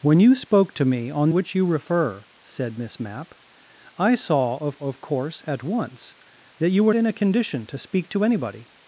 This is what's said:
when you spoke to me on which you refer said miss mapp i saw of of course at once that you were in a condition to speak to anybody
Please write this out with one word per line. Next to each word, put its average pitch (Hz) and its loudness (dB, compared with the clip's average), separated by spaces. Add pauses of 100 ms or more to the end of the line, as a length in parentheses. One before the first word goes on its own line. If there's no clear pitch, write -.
when 151 6
you 240 8
spoke 202 2
to 139 0
me 127 -2
on 151 0
which 175 -2
you 190 2
refer 151 -2 (180)
said 117 -8
miss 117 -10
mapp 113 -10 (640)
i 208 2
saw 135 0
of 147 -6
of 139 -8
course 143 -6
at 139 -6
once 156 -6 (420)
that 170 0
you 190 4
were 226 4
in 226 2
a 220 0
condition 196 -2
to - -12
speak 175 -4
to 202 -2
anybody 123 -2 (160)